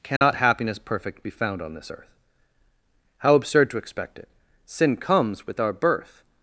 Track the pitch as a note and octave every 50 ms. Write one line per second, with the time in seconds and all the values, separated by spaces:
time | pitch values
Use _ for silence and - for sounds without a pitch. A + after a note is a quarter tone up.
0 | - - C3+ - C#3 C#3 C3 - B2+ A#2+ A#2 - A#2+ A2 G2+ F#2+ - - A2 F#2+
1 | - G2+ - - _ G#2 - _ A2+ G#2 G2 F2+ E2 D#2 D#2+ D#2 - - - -
2 | - _ _ _ _ _ _ _ _ _ _ _ _ _ _ _ _ _ _ _
3 | _ _ _ _ - C#3 D3 C#3+ B2 - - D3+ C#3 A#2+ - A2 - - - -
4 | F2+ - _ - - _ _ _ _ _ _ _ _ _ - - E3 D3 A#2+ -
5 | - - F#3+ F#3 B2+ G#2+ G2 - - - G2 - A2+ G#2+ F#2+ - - E3+ D3 -
6 | - - _ _ _ _ _ _